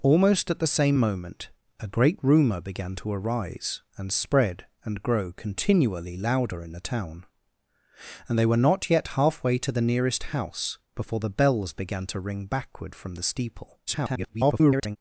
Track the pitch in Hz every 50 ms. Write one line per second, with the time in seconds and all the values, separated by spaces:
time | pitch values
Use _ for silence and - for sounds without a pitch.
0 | - 135 151 175 190 202 208 - - - 175 - 165 - - - 147 143 143 135
1 | 120 107 98 92 87 87 - _ - - - _ _ _ _ _ - 98 - 117
2 | 123 151 - - - 131 147 160 151 120 101 87 87 98 92 - 92 92 95 -
3 | - 110 101 98 98 110 120 120 95 85 - - - - - - _ _ _ -
4 | 95 95 - - - - - 139 123 95 90 - - _ _ _ _ 107 107 101
5 | - - 120 107 95 87 87 - - 107 98 - - - 202 185 143 110 92 85
6 | 85 90 87 92 101 113 127 131 127 110 - 85 85 82 82 87 - - 127 117
7 | 98 82 80 87 - _ _ _ _ _ _ _ _ _ _ _ _ _ _ -
8 | - - - - - - 120 113 113 113 117 117 120 143 185 190 - - 165 160
9 | - - - 135 139 156 - - - 127 127 127 - - 113 120 117 117 120 123
10 | 127 127 117 - - - - 143 101 76 - - - - - _ _ _ _ -
11 | 92 - 113 110 104 104 98 - 143 143 131 110 98 87 - - 98 90 104 95
12 | 92 - - 98 92 101 101 101 98 98 - - - _ _ - - - - -
13 | - 95 90 85 90 - - - 123 117 _ - - _ _ _ _ - - -
14 | 135 - 131 110 98 _ - 110 127 143 143 - 156 147 135 135 - 107 104 _